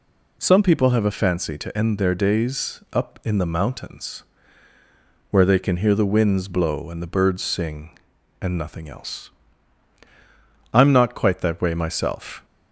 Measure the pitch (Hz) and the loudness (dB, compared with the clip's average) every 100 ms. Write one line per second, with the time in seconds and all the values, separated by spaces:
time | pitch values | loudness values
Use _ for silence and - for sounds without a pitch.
0 | _ _ _ _ - 190 196 151 127 123 | _ _ _ _ 2 4 4 2 2 2
1 | 104 - 98 87 - 73 - 107 110 101 | 0 0 0 0 -6 -8 -6 -2 -2 0
2 | 92 90 101 107 120 131 - - _ - | 0 2 0 2 -2 -4 -10 -12 _ -4
3 | - - 113 104 85 82 104 127 - - | -4 -8 -4 -2 0 0 -2 -4 -12 -14
4 | - - _ _ _ _ _ _ _ _ | -14 -16 _ _ _ _ _ _ _ _
5 | _ _ _ 98 92 95 - 87 104 101 | _ _ _ 2 4 4 0 0 2 2
6 | 101 107 107 95 98 90 82 73 73 85 | 2 2 2 0 -2 -2 -2 -2 -8 -10
7 | 85 98 95 90 - - 82 76 80 _ | -4 2 2 0 -6 -4 -6 -8 -14 _
8 | _ _ _ _ 92 87 73 82 78 52 | _ _ _ _ -4 -4 -6 -10 -14 -14
9 | - - - _ _ _ _ _ _ _ | -14 -14 -16 _ _ _ _ _ _ _
10 | - _ _ _ _ _ _ 117 139 135 | -20 _ _ _ _ _ _ 4 6 6
11 | 120 - 104 92 85 82 87 85 82 - | 2 2 0 2 -2 0 -2 -2 -4 -2
12 | - - - - _ _ _ | -4 -4 -12 -18 _ _ _